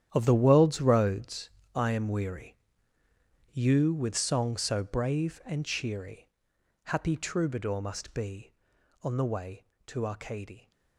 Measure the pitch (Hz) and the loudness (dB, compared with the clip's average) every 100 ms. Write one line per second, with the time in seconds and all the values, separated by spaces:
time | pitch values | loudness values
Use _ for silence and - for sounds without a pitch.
0 | _ 147 120 120 127 143 160 - 131 117 | _ 0 4 6 8 8 6 4 4 6
1 | 104 98 123 - - - _ - 117 113 | 4 0 -8 -14 -14 -20 _ -2 0 0
2 | 107 104 95 90 - _ _ _ _ _ | 0 -2 -2 -6 -14 _ _ _ _ _
3 | _ _ _ _ _ 135 123 139 156 160 | _ _ _ _ _ -2 2 4 2 0
4 | 120 - - 135 120 117 - 107 95 120 | -2 -2 -2 0 0 -2 -2 -2 -2 -2
5 | 123 147 165 - - 147 151 - 120 101 | 0 0 -2 -6 -8 -6 -4 -6 -4 -6
6 | 92 - _ _ _ _ _ _ - 160 | -10 -16 _ _ _ _ _ _ -6 -4
7 | 165 156 - 180 160 123 107 98 101 - | -2 -4 -4 -2 -2 -2 -4 -4 -6 -10
8 | - - 104 98 - _ _ _ _ _ | -10 -8 -8 -10 -16 _ _ _ _ _
9 | 139 123 127 107 92 95 _ _ - 131 | -4 -2 -2 -4 -8 -14 _ _ -10 -6
10 | 110 101 - 107 98 98 _ _ _ | -4 -6 -10 -10 -10 -18 _ _ _